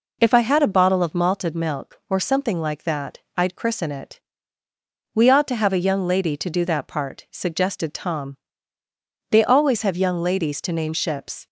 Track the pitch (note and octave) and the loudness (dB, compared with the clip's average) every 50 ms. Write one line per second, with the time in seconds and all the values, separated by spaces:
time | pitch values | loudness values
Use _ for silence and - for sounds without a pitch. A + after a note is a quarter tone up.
0 | _ _ _ _ A#3 A3+ - A#3+ A#3 A3 C#4 D#4 D#4 G#3+ F#3 F#3+ F#3 F#3 F#3+ F3+ | _ _ _ _ 2 4 4 2 4 2 2 2 2 2 4 4 4 4 4 2
1 | F3+ D#3+ - F3 F3 F3+ G3+ _ - E3 D#3 E3 D#3+ D#3+ D3 C3+ - _ - _ | 0 -2 0 0 0 0 0 _ -4 -4 -4 -2 -4 -2 -4 -6 -8 _ -20 _
2 | _ _ F#3+ F#3+ - - C4+ C#4 C#4 A#3 F#3 E3 D#3+ D3+ D3+ _ _ E3 D3+ D3+ | _ _ -4 -4 0 0 0 0 0 -2 -2 -2 -2 -4 -4 _ _ -4 -4 -4
3 | C#3+ C3+ - - _ _ _ - F3+ F#3 - - - A#3 A3+ - F3 D3 C#3+ C#3 | -6 -8 -12 -16 _ _ _ -2 -2 -2 -2 -2 -4 -4 -2 -2 -6 -6 -6 -8
4 | - _ - _ _ _ _ _ _ _ _ _ _ _ _ _ _ _ _ _ | -10 _ -18 _ _ _ _ _ _ _ _ _ _ _ _ _ _ _ _ _
5 | _ _ _ G#3+ A#3 B3+ C4+ C#4+ D4 - B3+ G#3+ A3 G3 F#3+ F3+ F3 F#3+ F#3+ G3 | _ _ _ 4 6 6 6 4 2 0 -2 0 0 0 0 2 0 0 0 0
6 | F#3 F3 F3+ F#3+ E3+ E3 D3 - - F#3+ D#3 F3 F3 E3+ E3 D3 - - - D#3 | 0 0 0 0 0 -2 -4 -4 -6 -4 -2 -2 -2 0 -2 -4 -4 -4 -6 -6
7 | C#3+ C3+ - - _ _ - - - F3 D#3 - F#3 G3 - - E3 D3+ - - | -4 -4 -8 -14 _ _ -14 -6 -6 -4 0 0 -2 -2 -2 -4 -6 -6 -6 -6
8 | - F#3+ E3 D3 C#3 C#3 C#3 _ _ _ _ _ _ _ _ _ _ _ _ _ | -6 -4 -4 -4 -6 -8 -12 _ _ _ _ _ _ _ _ _ _ _ _ _
9 | _ _ _ _ _ _ - A3 - - B3 C#4+ D4+ D4 A#3+ - - G3+ E3+ F3+ | _ _ _ _ _ _ 2 4 4 6 4 4 4 2 0 2 0 -2 0 0
10 | F#3 F3+ F3+ E3+ E3+ F3 F#3+ F#3+ E3+ D3 D3 - - - E3 E3 D#3+ D#3 D#3 - | 0 0 0 0 0 0 0 0 0 -2 -4 -4 -4 -4 -2 -2 -2 -2 -4 -4
11 | - E3+ D3 C#3 - - - - - _ | -4 -4 -4 -6 -6 -12 -14 -16 -14 _